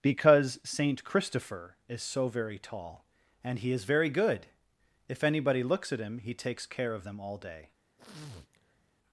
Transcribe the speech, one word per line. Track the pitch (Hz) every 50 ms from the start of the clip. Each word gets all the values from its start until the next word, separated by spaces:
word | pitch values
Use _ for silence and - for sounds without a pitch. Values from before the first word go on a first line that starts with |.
"Because | - 135 131 - - 156 147 143 139 131 - - -
Saint | - - - 147 143 139 - -
Christopher | - - 202 190 - - 127 - - 104 90 85 90 - _ _
is | - 120 117
so | - - - 135 131
very | 127 110 123 113 107 104
tall; | 95 - - 117 101 85 85 80 - _ _ _ _ _ _ _ _ -
and | 123 123 110
he | 110 123
is | 127 123 95
very | 110 143 151 165 156
good: | 127 165 214 220 127 92 - - _ _ _ _ _ _ _ _ _ _ _
if | - 131 - -
anybody | 151 151 156 135 139 131 127
looks | 123 127 175 190 - - 139
at | 113
him | 110 104 113
he | 123 98 113 120
takes | - - 127 120 - -
care | - - - 127 120 113
of | 101 87
them | 104 101 104
all | 98 101 101
day. | 101 - 92 82 80 80 _ _ _ _ _ _ _ - - - 156 151 143 113 85 69 _ _ _ _ _ _ _ _ _ _ _ _ _